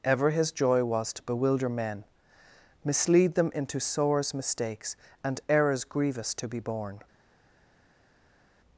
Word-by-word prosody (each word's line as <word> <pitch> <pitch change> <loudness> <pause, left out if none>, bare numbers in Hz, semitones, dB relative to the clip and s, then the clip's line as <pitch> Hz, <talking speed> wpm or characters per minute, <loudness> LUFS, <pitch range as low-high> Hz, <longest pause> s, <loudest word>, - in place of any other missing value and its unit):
Ever 135 +3 +3
his 160 0 +1
joy 125 -5 +3
was 115 -2 -2
to - - -11
bewilder 130 +1 0
men, 110 -4 -5 0.8
mislead 170 +4 +5
them 170 -3 +2
into 140 -1 -4
sores 145 +1 +1
mistakes 120 -5 -3 0.3
and 135 -1 -3
errors 145 -4 +3
grievous 135 -5 -2
to 125 - -6
be 120 +1 -7
borne. 110 -3 -7
135 Hz, 125 wpm, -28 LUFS, 120-145 Hz, 0.8 s, mislead